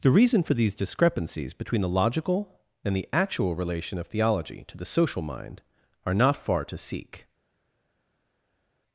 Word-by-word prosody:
The 135 Hz, -, +6 dB
reason 230 Hz, -, +7 dB
for -, -, +1 dB
these 110 Hz, -4 st, +1 dB
discrepancies 90 Hz, -, 0 dB
between 115 Hz, -, -2 dB
the 90 Hz, -1 st, -1 dB
logical 180 Hz, -, 0 dB, 0.2 s
and 100 Hz, -1 st, 0 dB
the 95 Hz, -, -3 dB
actual 185 Hz, -, +1 dB
relation 85 Hz, +1 st, -4 dB
of 85 Hz, -, -7 dB
theology 110 Hz, -7 st, -1 dB
to -, -, -14 dB
the 90 Hz, -, -8 dB
social 165 Hz, -, +1 dB
mind 75 Hz, -5 st, -9 dB, 0.4 s
are 90 Hz, -, 0 dB
not 130 Hz, +8 st, +5 dB
far -, -, -1 dB
to -, -, -8 dB
seek. -, -, -5 dB
105 Hz, 155 wpm, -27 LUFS, -, 0.4 s, reason